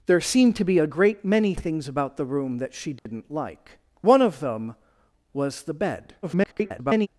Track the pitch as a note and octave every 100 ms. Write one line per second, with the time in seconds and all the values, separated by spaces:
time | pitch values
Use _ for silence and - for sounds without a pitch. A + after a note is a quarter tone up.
0 | - F3+ - B3+ B3 A3 F#3 F3+ D3+ C#3+
1 | G3+ G#3 F#3+ A3 G#3 F3+ F3 D#3+ C#3 C#3
2 | C3+ - C3 C#3 C3+ B2 B2+ - - B2+
3 | G#2+ A2 - D3+ A#2 D#2 _ _ _ _
4 | G3 C4+ A#3+ C3+ C#3 A2 A2+ A2+ _ _
5 | _ _ _ C#3 C#3 - - D3+ G3 A2+
6 | - _ F3+ F3 G3+ - G#3 - B2+ A3
7 | G#3